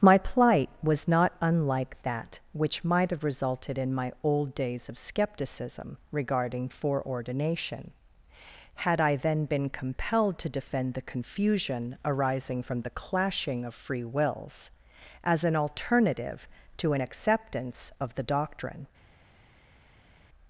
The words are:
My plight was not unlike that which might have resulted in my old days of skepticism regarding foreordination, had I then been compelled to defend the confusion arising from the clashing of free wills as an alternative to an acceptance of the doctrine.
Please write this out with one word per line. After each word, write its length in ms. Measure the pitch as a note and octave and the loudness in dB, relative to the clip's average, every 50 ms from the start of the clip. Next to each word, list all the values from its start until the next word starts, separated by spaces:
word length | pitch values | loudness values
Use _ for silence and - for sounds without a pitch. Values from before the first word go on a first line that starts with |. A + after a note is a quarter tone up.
| G3 | 10
My 140 | F#3+ F#3+ | 10 8
plight 540 | G3 - - - B3 B3 A#3+ G#3+ D3+ C3 - - - | 8 4 0 4 6 6 6 6 4 2 0 -6 -2
was 260 | - D#3 D#3 D3 - - | 0 2 2 2 2 2
not 260 | E3 E3 F3 - - - | 4 6 4 4 2 0
unlike 560 | E3+ E3 E3 E3+ D3+ C#3 C3 C3 C3 - - - - | 2 2 2 2 2 2 0 0 -2 -6 -8 -8 -6
that 360 | B2+ A#2+ A2+ - - - - - - - | -4 -4 -4 -8 -12 -16 -18 -18 -14 -2
which 320 | D3+ D#3 D3+ - - - | -2 0 0 0 -2 0
might 240 | E3 F3 F3+ F#3 F3 | 2 4 4 4 2
have 120 | F3+ D3 | 0 -2
resulted 560 | D3+ D3 C3+ - C#3 C3 C3 - - - C3 C3+ | -2 -2 -2 0 0 -2 -2 -2 -4 -4 -2 -2
in 160 | C3 C3 C3 | -2 0 0
my 200 | C3 B2+ B2+ - - - | -2 -4 -4 -6 -2 0
old 300 | D3+ D3 D3 D3 C#3 - | 2 2 2 0 -2 -2
days 340 | - C3+ B2 B2 B2 - - | -4 -2 -2 -2 -6 -8 -10
of 100 | A#2 - | -10 -10
skepticism 1000 | - - - - G#3 G#3 - - E3+ - - - B2+ A#2+ - - - - C#3 - - _ | -10 -4 0 0 0 0 -2 -6 -6 -6 -6 -8 -10 -8 -8 -12 -12 -12 -12 -16 -14 _
regarding 600 | - D3 C3 A#2+ C3+ B2+ B2 B2 B2 B2 B2+ B2+ | -4 -4 -2 0 0 0 0 -2 -4 -4 -6 -6
foreordination, 1200 | - - - D3 C#3 C#3 - C3+ C3 B2 A#2 B2+ B2+ C3+ D3 D#3+ E3+ - - - - - - - - _ _ - _ - - - - - - - - - - - - | -6 -4 -2 0 0 -2 -2 -4 -6 -6 -4 -4 -4 -2 0 0 -2 -2 -4 -8 -8 -10 -12 -16 -20 _ _ -20 _ -20 -20 -20 -20 -20 -20 -20 -20 -20 -20 -20 -14
had 260 | - - F3+ E3+ E3 | -4 0 0 2 4
I 140 | D#3+ D3+ C#3+ | 4 2 2
then 280 | C3 - D#3+ D#3 D#3 D3+ | 2 2 2 2 2 0
been 240 | C#3 D3+ C#3 C#3 C#3 | 0 0 0 0 -2
compelled 680 | - - C3 C3 C3 - - - A3+ A3+ G#3+ G3+ E3+ - | -4 -4 -6 -6 -4 -4 -2 0 2 2 2 2 0 -2
to 100 | - D#3 | -6 -4
defend 460 | B2+ C#3 - - - C3+ B2+ B2+ B2 | -4 -4 -6 -2 -4 -2 -2 -2 -4
the 80 | C3 | -6
confusion 960 | - - - B2+ A#2+ - - - G3+ G#3+ G#3+ F#3+ - - C3 A#2+ A#2 A#2+ C3 - | -8 -6 -6 -6 -6 -6 -4 0 2 2 2 2 0 -2 -4 -4 -4 -8 -10 -4
arising 600 | - D3+ C#3 C3+ C#3 C3 C3 C3+ - - C3 B2+ | -2 -2 0 2 2 0 0 -2 -2 -4 -4 -4
from 220 | B2 - B2+ A#2+ | -2 -2 -4 -4
the 100 | A2+ A#2+ | -4 -4
clashing 720 | - - - - - F#3 F#3+ G3 - - - - B2+ A#2+ B2 | -8 -8 -6 -2 0 0 0 0 -2 -2 -2 -2 -4 -4 -4
of 100 | A#2+ - | -8 -10
free 300 | - - - C#3 B2 A#2+ | -12 -6 -6 -4 -4 -4
wills 640 | A2+ A#2+ C#3+ D3+ C3+ - - G#2+ - - - - - - - - - - - - - - - - | -4 0 2 2 2 0 -4 -10 -12 -14 -14 -16 -16 -18 -20 -20 -20 -20 -20 -20 -20 -20 -4 0
as 180 | F3 E3+ D#3 | 2 2 4
an 140 | E3+ E3+ D#3+ | 4 2 2
alternative 920 | D#3 D3 D3 - - - - A#3+ A#3+ A3+ F3 B2+ - A#2+ - - - - - - - - - - | 2 0 -2 -4 -8 -2 2 4 4 6 4 2 -2 -4 -8 -8 -10 -14 -20 -20 -20 -20 -18 -8
to 160 | - - D#3 | -2 0 2
an 100 | C#3+ C3+ | 2 2
acceptance 880 | C3 - - - - G#3+ A3 A3 - - - B2 C3 B2 A#2 - - - - | 0 -2 -4 -2 2 2 2 2 0 -6 -6 -6 -6 -6 -10 -10 -12 -14 -6
of 180 | _ C3+ A#2+ - | _ -6 -6 -4
the 80 | - B2+ | -6 -2
doctrine. 640 | - C#3+ C#3+ D3+ - - - - - - D#3+ C#3+ - _ - - - - - - - - - - _ - - - - - - - - - - - - - - - - - - - | 0 0 0 0 -2 -6 -10 -10 -10 -8 -10 -16 -16 _ -20 -20 -20 -20 -20 -20 -20 -20 -20 -20 _ -20 -20 -20 -20 -20 -20 -20 -20 -20 -20 -20 -20 -20 -20 -20 -20 -20 -20 -20